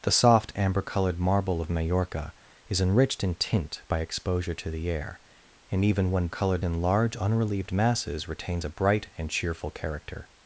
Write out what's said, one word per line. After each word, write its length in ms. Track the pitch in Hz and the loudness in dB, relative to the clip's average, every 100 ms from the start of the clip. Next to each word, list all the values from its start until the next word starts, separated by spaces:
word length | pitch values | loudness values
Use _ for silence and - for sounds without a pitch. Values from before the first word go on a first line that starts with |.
The 80 | - | 0
soft 400 | - 120 113 - | 4 6 6 2
amber 260 | - 98 95 | -2 0 0
colored 380 | - 101 95 87 | -2 0 0 0
marble 420 | 90 98 95 85 | 2 2 0 -2
of 80 | 80 | 0
Majorca 640 | 82 80 90 90 78 76 - - - - | -2 0 0 0 -4 -10 -14 -20 -20 -4
is 100 | 92 | 0
enriched 420 | 92 104 131 - | 4 4 2 0
in 120 | 92 | -2
tint 480 | 85 - 107 73 - - | -2 0 0 -2 -10 -4
by 100 | 82 | -2
exposure 540 | 82 - - 90 87 | -2 -4 -2 -2 -2
to 160 | 82 82 | -6 -6
the 200 | 80 85 | -4 -2
air, 300 | 80 71 - - - - - - | -4 -6 -12 -20 -20 -20 -20 -4
and 140 | 95 | 2
even 260 | 104 101 92 | 2 4 2
when 180 | 95 87 | 0 -2
colored 380 | - 95 90 | 0 0 0
in 180 | 90 82 | 0 0
large, 340 | 87 101 113 117 | 2 2 2 0
unrelieved 560 | 98 113 110 101 92 | 0 2 0 -2 -2
masses 560 | 95 113 117 - 78 80 | 0 2 0 -4 -6 -6
retains 380 | 80 - 87 78 | -8 -4 -4 -4
a 40 | |
bright 400 | - 98 107 - - | 0 2 2 -2 -8
and 140 | 80 | -6
cheerful 400 | - 87 80 80 | -2 -4 -4 -8
character. 580 | - 82 76 - - - - | -6 -6 -6 -8 -12 -14 -20